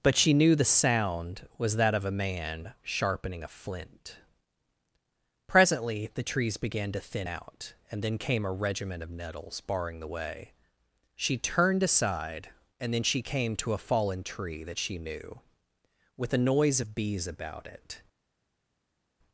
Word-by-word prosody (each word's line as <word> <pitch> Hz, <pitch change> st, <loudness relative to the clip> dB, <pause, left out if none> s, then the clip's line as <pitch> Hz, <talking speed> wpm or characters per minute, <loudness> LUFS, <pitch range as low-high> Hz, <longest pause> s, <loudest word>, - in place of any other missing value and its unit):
But 140 Hz, -, +6 dB
she 155 Hz, -, +7 dB
knew 160 Hz, +3 st, +8 dB
the 140 Hz, -3 st, +3 dB
sound 100 Hz, -, +3 dB
was 110 Hz, -3 st, 0 dB
that 110 Hz, -1 st, +4 dB
of 105 Hz, -2 st, 0 dB
a 95 Hz, -, -1 dB
man 85 Hz, -5 st, -5 dB
sharpening 90 Hz, -4 st, -3 dB
a -, -, -9 dB
flint. -, -, -12 dB, 1.3 s
Presently 120 Hz, -, +5 dB
the 125 Hz, -, -3 dB
trees 115 Hz, -4 st, -1 dB
began 105 Hz, -4 st, -4 dB
to 100 Hz, -, -3 dB
thin 95 Hz, -1 st, -7 dB
out, 85 Hz, -2 st, -10 dB, 0.2 s
and 105 Hz, -, -6 dB
then 110 Hz, 0 st, -2 dB
came 115 Hz, -3 st, -1 dB
a 95 Hz, -, -2 dB
regiment 95 Hz, -3 st, -4 dB
of 80 Hz, -, -11 dB
nettles 85 Hz, -2 st, -9 dB
barring 85 Hz, -4 st, -5 dB
the 80 Hz, -, -10 dB
way. -, -, -8 dB, 0.6 s
She 135 Hz, -, 0 dB
turned 185 Hz, +9 st, +3 dB
aside, 185 Hz, -, +2 dB, 0.3 s
and 120 Hz, -1 st, -3 dB
then 115 Hz, -, +1 dB
she 130 Hz, +3 st, +2 dB
came 120 Hz, -6 st, -2 dB
to 110 Hz, +3 st, -1 dB
a 105 Hz, -, -1 dB
fallen 100 Hz, -4 st, -1 dB
tree 85 Hz, -5 st, -8 dB
that 85 Hz, +1 st, -9 dB
she 95 Hz, -5 st, -3 dB
knew, 80 Hz, -1 st, -10 dB, 0.8 s
with 125 Hz, +1 st, -3 dB
a -, -, +4 dB
noise 135 Hz, +1 st, +4 dB
of 110 Hz, -4 st, -4 dB
bees 105 Hz, -5 st, -3 dB
about -, -, -10 dB
it. -, -, -14 dB
105 Hz, 160 wpm, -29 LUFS, 90-125 Hz, 1.3 s, knew